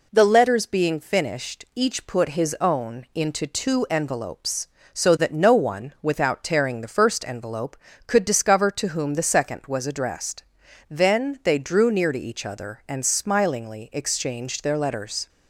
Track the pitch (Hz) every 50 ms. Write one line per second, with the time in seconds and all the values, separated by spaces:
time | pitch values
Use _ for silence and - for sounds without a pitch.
0 | _ _ - 220 214 202 214 233 247 247 247 226 208 _ - 190 175 170 160 151
1 | - - - 196 160 113 95 127 - - - _ - _ _ 240 254 254 - -
2 | - - - 185 170 - 139 175 165 151 - - 175 180 156 131 117 113 113 123
3 | 127 _ _ 160 156 151 143 - 156 143 - - - 269 262 254 240 - 165 156
4 | 151 135 135 117 110 92 73 _ - - - - - _ _ _ _ _ _ -
5 | - 190 170 151 160 - 151 156 175 220 247 226 143 110 98 98 117 143 - _
6 | - 151 151 - 147 131 - - - - 180 202 139 131 123 113 113 110 - -
7 | 214 226 - - - - 123 117 117 113 113 110 117 143 - - _ - - _
8 | - - - 233 185 196 202 - - 214 196 190 202 202 - - - 185 151 165
9 | 147 143 147 156 160 - - 165 139 - 123 - - - 135 131 127 143 143 135
10 | 131 120 85 - - - - - _ _ _ _ _ - - - _ _ 151 151
11 | 180 190 208 226 262 285 277 254 _ 180 151 143 139 - 170 202 226 240 220 190
12 | 175 160 131 123 76 113 117 - - 104 101 104 98 104 107 _ _ - 143 131
13 | 127 - - - - 208 196 208 202 180 139 117 113 110 110 110 113 - - 147
14 | 143 - - - - 139 123 120 123 131 - - - 147 151 151 147 139 123 110
15 | 101 107 - - - _ _ _ _